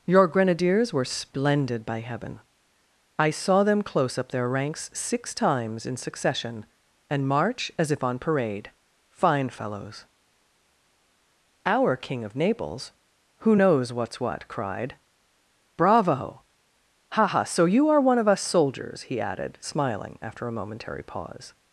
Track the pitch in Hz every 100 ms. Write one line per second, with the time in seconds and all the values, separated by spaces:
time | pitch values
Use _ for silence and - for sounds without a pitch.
0 | - 190 185 190 190 165 175 196 233 143
1 | 127 - - 139 143 147 131 117 113 113
2 | 117 113 - 107 _ _ _ _ _ _
3 | _ - 156 151 - 190 202 208 202 165
4 | 127 - 127 131 123 135 143 160 - -
5 | - 240 - - 202 135 113 113 123 127
6 | - - 160 131 117 117 - _ _ _
7 | _ 143 135 139 185 262 - - 151 147
8 | 127 127 - 151 113 101 - _ _ _
9 | _ _ 180 143 131 - 110 104 98 -
10 | - _ _ _ _ _ _ _ _ _
11 | _ _ _ _ _ _ 185 233 240 127
12 | - 131 107 120 180 226 76 113 - _
13 | _ _ _ _ 220 208 190 143 123 120
14 | 113 - 120 - - - 101 95 131 -
15 | _ _ _ _ _ _ _ - 175 226
16 | 175 135 110 - _ _ _ _ _ _
17 | _ - 202 139 104 - 170 226 302 302
18 | 262 240 214 196 - 180 139 - - -
19 | - 113 104 95 67 - - 151 135 101
20 | - - 110 - 120 113 101 113 - -
21 | - 98 82 - - _ _